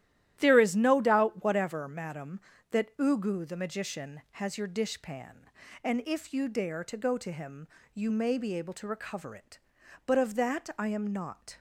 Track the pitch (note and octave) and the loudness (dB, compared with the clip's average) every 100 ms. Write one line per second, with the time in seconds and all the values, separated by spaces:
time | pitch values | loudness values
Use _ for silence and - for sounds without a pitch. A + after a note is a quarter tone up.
0 | _ _ _ _ C#4+ B3+ G#3+ F#3+ B3 C4+ | _ _ _ _ 8 8 8 4 4 6
1 | A#3 G#3+ A3 F#3 G#3+ G3+ F#3 D#3 C#3 D#3 | 6 6 4 2 0 2 0 -4 -8 -8
2 | D#3+ D3 C#3+ F#3 - _ _ A3+ A3 - | -10 -10 -10 -12 -16 _ _ 0 0 0
3 | C#4 C4+ G3 G3 D#3+ F3 F3+ G3 F#3+ - | 2 2 0 -2 -4 -6 -4 -4 -6 -8
4 | C#3 D3 _ - G3+ G3+ G#3 F3+ G#3+ - | -10 -14 _ -8 -6 -4 -4 -2 -4 -4
5 | - C3+ B2 - - - - - - A#3+ | -10 -12 -12 -20 -20 -20 -20 -6 -2 -2
6 | A#3+ D#4 - C4 C4+ A3 F#3 D#3+ - A3 | 0 -4 -2 -4 -2 -2 -2 -4 -8 -2
7 | B3+ B3 - D#3 C#3+ C#3 D#3+ - _ - | -2 -2 -4 -8 -10 -12 -16 -20 _ -4
8 | A3 A3 A#3 B3+ A3 F3 E3 F3 G#3 G#3+ | 0 2 2 0 0 -4 -4 -8 -8 -8
9 | - G3 D3 G#2 _ - _ _ - - | -6 -8 -10 -14 _ -20 _ _ -20 -12
10 | - C4 B3 G#3+ A#3+ D4+ - - G#3+ G#3 | 2 2 2 0 0 -2 -6 -4 -2 -2
11 | G#3 G3+ D#3+ - - - | -2 -4 -6 -12 -18 -20